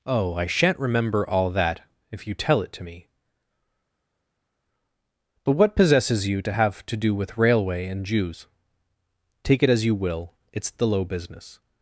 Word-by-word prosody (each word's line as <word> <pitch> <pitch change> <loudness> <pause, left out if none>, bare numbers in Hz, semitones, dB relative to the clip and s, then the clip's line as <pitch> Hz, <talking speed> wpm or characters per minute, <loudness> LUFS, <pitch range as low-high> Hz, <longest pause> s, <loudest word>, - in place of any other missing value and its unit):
"Oh, 110 -9 -1
I 85 0 -3
shan't 175 - +2
remember 115 -5 0
all 95 -1 0
that, 90 -3 -1 0.3
if - - -13
you - - -6
tell - - +1
it - - -10
to - - -12
me.... 85 -1 -15 2.4
But 135 - +3
what 210 +8 +4
possesses 130 - +4
you 100 0 -2
to 105 - -4
have 105 -2 -1
to 115 - -5
do 110 -1 0
with 100 +3 -6
railway 100 -6 +2
and 95 +1 -7
Jews?... 95 -6 -3 1.0
Take 135 0 +3
it 140 - +6
as 120 -3 +3
you 115 -1 +2
will, 85 -4 -5 0.2
it's - - -5
the 120 - -2
low 100 -4 0
business." 90 -1 -11
100 Hz, 170 wpm, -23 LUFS, 90-115 Hz, 2.4 s, it